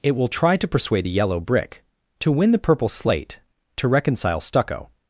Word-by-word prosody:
It 140 Hz, -1 st, +1 dB
will 125 Hz, -1 st, -1 dB
try 170 Hz, +7 st, +2 dB
to -, -, -3 dB
persuade 110 Hz, -, 0 dB
the 90 Hz, -, -6 dB
yellow 95 Hz, -2 st, -1 dB
brick, 85 Hz, -, -3 dB, 0.4 s
to 155 Hz, -, +1 dB
win 185 Hz, +10 st, +3 dB
the 230 Hz, -, +4 dB
purple 155 Hz, -, +1 dB
slate, -, -, -1 dB, 0.4 s
to 130 Hz, -, 0 dB
reconcile 125 Hz, -, +1 dB
stucco. -, -, -1 dB
130 Hz, 190 wpm, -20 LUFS, 100-155 Hz, 0.4 s, the